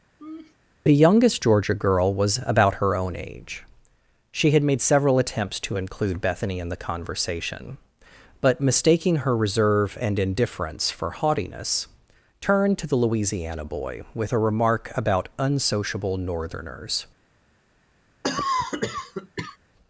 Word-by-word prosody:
The 150 +1 +8
youngest 225 +6 +6
Georgia 105 -4 +3
girl 95 0 +2
was 100 +4 +1
about 100 -1 +4
her 95 -1 0
own 90 -1 -4
age. - - -12 0.7
She 155 - +3
had 150 -1 +5
made 140 -4 +1
several 140 -3 +4
attempts 110 -6 -2
to - - -5
include 95 -1 -4
Bethany 95 -3 -3
in 85 -1 -7
the 90 - -6
conversation, 85 0 -5 0.6
but 130 0 +2
mistaking 160 +6 +4
her 130 -3 0
reserve 105 -2 +1
and 105 0 -2
indifference 95 +5 -2
for - - -6
haughtiness, 155 -12 -2 0.5
turned 200 0 +2
to 165 - -6
the 145 -3 -1
Louisiana 105 -9 -1
boy 75 - -8
with 110 +1 -5
a - - +3
remark 115 +1 +1
about 95 -3 0
unsociable 105 -8 -1
Northerners. 85 -3 -6
105 Hz, 120 wpm, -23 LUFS, 95-135 Hz, 0.7 s, The